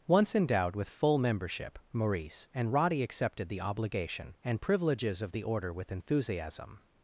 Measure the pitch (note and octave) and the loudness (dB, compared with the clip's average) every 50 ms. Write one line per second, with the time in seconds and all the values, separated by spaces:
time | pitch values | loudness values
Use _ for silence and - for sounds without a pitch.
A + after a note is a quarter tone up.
0 | _ - E3+ G3 G#3 - - G#3+ F#3 B2+ A#2+ F#2+ F#2 F2+ F#2 G2+ G2 - - - | _ 6 6 6 6 6 4 2 4 4 4 2 2 2 0 -2 -4 -4 -2 2
1 | - D3 D3+ C#3+ B2 B2 A2 F#2+ F#2 E2+ - - - - _ - _ _ - A#2 | 4 4 4 4 4 2 2 0 -2 -6 -6 -8 -8 -12 _ -16 _ _ -2 0
2 | A2 G#2+ G2+ F2 D#2 D#2 - - - _ - B2+ A#2 A2 B2 C#3+ D#3+ F3 E3+ C#3+ | 2 2 2 0 -2 -6 -8 -8 -8 _ -4 -2 -2 2 2 2 2 2 0 0
3 | B2 - - - C3 G#2+ - - G2 E2+ G#2 F2+ F#2 G2+ G2+ - A2 G#2 - G2+ | -2 -2 -2 -2 -2 -2 -2 -4 -6 -6 -4 -4 -2 -2 -2 -2 -2 -2 -2 -4
4 | E2+ D#2 - - - - - _ - B2+ A#2 A2 - - G3 G3 F3 D#3+ C#3 G#2+ | -4 -4 -6 -8 -10 -12 -14 _ -4 -4 -2 -2 2 0 2 2 4 0 0 2
5 | B2 A2 F#2+ - A2 F#2 - A2+ G2+ A2 A2+ G#2+ F2+ F2+ E2 F2+ F#2 - F#2+ F#2 | 0 -2 -2 -2 -4 -4 -4 -4 -2 -2 -2 -2 -2 -4 -6 -6 -6 -6 -6 -8
6 | - - D3 D3 A#2 - G2 E2+ D#2 D#2 - - - - - - _ _ _ _ | -2 0 0 0 2 0 -2 -4 -4 -6 -8 -10 -12 -14 -18 -20 _ _ _ _